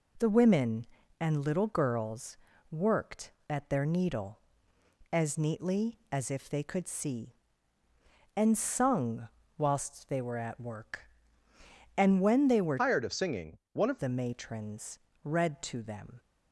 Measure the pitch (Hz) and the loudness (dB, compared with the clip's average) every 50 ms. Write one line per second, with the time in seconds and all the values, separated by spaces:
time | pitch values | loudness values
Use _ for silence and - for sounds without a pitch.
0 | _ _ _ - 226 226 202 233 240 233 196 147 127 117 110 110 117 - - _ | _ _ _ 0 0 4 6 8 8 8 8 6 4 2 -2 -4 -6 -10 -18 _
1 | _ _ _ _ 165 160 156 147 139 151 143 180 208 214 - 175 147 127 120 117 | _ _ _ _ 0 0 0 0 0 0 0 0 0 0 2 2 2 2 2 -2
2 | 110 110 113 117 - - - - - _ _ _ _ _ 160 156 180 220 214 156 | -2 -4 -8 -10 -12 -14 -16 -18 -20 _ _ _ _ _ -6 -2 0 2 0 0
3 | - _ - - - - _ _ _ - 151 143 - _ 143 139 139 151 165 180 | -2 _ -14 -16 -16 -18 _ _ _ -6 -6 -6 -4 _ -2 0 0 0 0 0
4 | 185 180 135 113 98 98 110 _ _ _ _ _ _ _ _ _ _ _ _ _ | 0 0 -2 -4 -6 -8 -12 _ _ _ _ _ _ _ _ _ _ _ _ _
5 | - _ - 170 160 147 - 156 151 151 160 - - 180 185 202 220 233 233 _ | -10 _ -2 0 0 0 -2 -2 -2 -2 -2 -4 -4 -2 -2 -2 -2 -4 -6 _
6 | _ _ - 139 123 - 139 135 - - - 143 143 - - 185 175 - - - | _ _ -6 -4 -4 -4 -6 -8 -6 -6 -6 -6 -6 -4 -6 -6 -6 -6 -8 -6
7 | - 151 127 117 110 - _ _ _ _ _ _ _ _ _ _ _ _ _ _ | -6 -4 -6 -6 -8 -12 _ _ _ _ _ _ _ _ _ _ _ _ _ _
8 | _ _ _ _ _ _ _ - 214 226 220 - - - - - 254 269 254 175 | _ _ _ _ _ _ _ 2 2 4 4 2 0 -4 0 2 2 2 2 2
9 | 123 117 113 120 117 - _ _ _ _ _ - 147 143 143 139 - - - - | 0 -2 -4 -6 -10 -16 _ _ _ _ _ -2 0 2 2 0 -2 -8 -12 -16
10 | - _ 143 131 123 120 120 117 117 113 110 - 117 120 110 107 113 _ - - | -10 _ -6 -4 -4 -4 -6 -6 -6 -6 -8 -10 -10 -10 -10 -12 -12 _ -14 -14
11 | - - _ _ _ _ _ _ _ _ _ - - - - - - - _ - | -14 -20 _ _ _ _ _ _ _ _ _ -20 -20 -20 -20 -20 -20 -6 _ 4
12 | 196 196 196 185 185 208 233 269 294 262 247 220 185 160 139 127 240 269 220 151 | 4 6 6 6 4 4 4 6 4 4 4 4 4 2 2 2 2 2 2 2
13 | 117 98 - - 196 175 131 92 80 78 90 - _ _ _ 135 196 247 277 - | 0 -2 -2 -2 -2 -2 -2 -4 -6 -10 -14 -20 _ _ _ 0 0 0 0 -2
14 | 143 127 123 127 127 120 120 - - - 117 110 107 107 107 107 - - - _ | -4 -2 -2 -2 -2 -4 -6 -8 -10 -10 -10 -8 -8 -10 -10 -12 -12 -14 -16 _
15 | _ _ _ _ _ 147 156 170 170 165 143 - - - - 120 107 110 104 101 | _ _ _ _ _ -4 0 0 0 0 -2 -6 -12 -10 -8 -8 -8 -8 -12 -12
16 | 101 104 120 120 _ _ _ _ _ _ | -12 -16 -20 -20 _ _ _ _ _ _